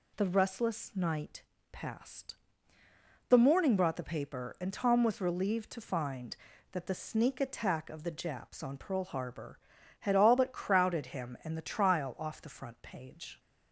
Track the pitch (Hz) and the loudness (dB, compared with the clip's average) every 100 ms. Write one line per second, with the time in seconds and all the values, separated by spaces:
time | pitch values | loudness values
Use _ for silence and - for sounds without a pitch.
0 | _ - 190 190 190 - 233 220 - 190 | _ -2 2 2 2 0 -4 -2 -8 -4
1 | 175 156 151 - _ _ _ - 139 117 | -2 -2 -6 -14 _ _ _ -10 -8 -8
2 | - - - - _ _ _ _ _ _ | -16 -18 -18 -20 _ _ _ _ _ _
3 | _ _ _ 247 247 359 330 196 170 160 | _ _ _ 6 8 6 4 4 2 0
4 | - 165 143 127 123 - 185 - 247 240 | -4 -4 -4 -6 -8 -6 -6 -2 2 4
5 | 233 208 185 175 196 226 214 - - 175 | 2 0 -2 0 -2 -2 -6 -14 -4 -2
6 | 143 131 120 - - - _ 185 - 180 | -2 -6 -10 -14 -18 -20 _ -8 -6 -8
7 | - 220 240 - 269 - 214 160 - 156 | -2 0 0 0 -4 -2 -2 -2 -4 -8
8 | 165 151 160 127 - - 139 139 - 190 | -6 -4 -4 -6 -8 -10 -8 -8 -4 -4
9 | 180 139 127 - 117 - _ _ - _ | -2 -4 -4 -8 -14 -16 _ _ -20 _
10 | 208 190 214 247 254 - - 185 180 170 | 2 6 8 6 2 -2 2 4 4 0
11 | 143 143 120 127 156 160 - - 190 170 | -4 -8 -8 -8 -6 -6 -6 2 4 4
12 | 135 - 156 - 143 - 123 120 - - | 0 -4 -8 -8 -14 -12 -14 -14 -16 -14
13 | 131 - - - _ _ _ | -14 -14 -16 -16 _ _ _